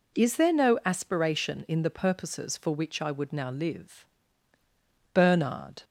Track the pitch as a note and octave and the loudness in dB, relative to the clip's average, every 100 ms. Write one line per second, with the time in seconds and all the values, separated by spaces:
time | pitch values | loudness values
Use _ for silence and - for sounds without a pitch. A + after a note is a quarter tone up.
0 | _ - A#3 - E4 D#4 C4 A#3 F#3 F3+ | _ 0 0 4 2 4 4 4 0 -2
1 | - F3 D#3+ D#3 - - - E3 D#3+ - | -4 0 0 0 -4 -8 -4 -2 -2 0
2 | F#3 F#3 E3 - - - E3+ D3+ D#3+ - | -2 -2 -8 -10 -8 -6 -4 -4 -4 -4
3 | D#3 C#3 C#3+ D3+ B2+ C3 E3 G2 - - | -6 -4 -6 -4 -6 -4 -6 -6 -14 -20
4 | _ _ _ _ _ _ _ _ _ _ | _ _ _ _ _ _ _ _ _ _
5 | _ - F3+ F3+ C3+ - - - _ | _ 4 6 4 0 -6 -12 -20 _